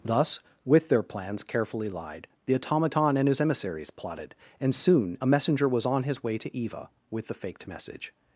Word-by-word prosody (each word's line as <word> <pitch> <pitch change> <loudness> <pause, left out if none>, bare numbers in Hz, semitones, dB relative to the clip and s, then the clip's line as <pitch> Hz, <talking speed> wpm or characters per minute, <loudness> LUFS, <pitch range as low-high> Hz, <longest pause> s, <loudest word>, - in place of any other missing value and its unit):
Thus, - - +2 0.3
with 160 +4 +6
their 115 - +4
plans 100 +1 -8
carefully 110 -2 -3
lied, 80 -5 -11 0.2
the 130 - +3
Automaton 155 +1 +2
and 135 +1 +3
his 140 +1 +3
emissaries 95 - -1
plotted, - - -11 0.2
and 130 0 +1
soon 125 - +3
a 130 - -1
messenger 140 +1 +4
was 120 -4 0
on 130 +1 +1
his 140 -1 -4
way 110 -2 -2
to 110 - -9
Eva 115 -4 -7 0.2
with 110 0 -7
the - - -5
faked - - -11
message. - - -9
130 Hz, 185 wpm, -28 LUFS, 110-145 Hz, 0.3 s, with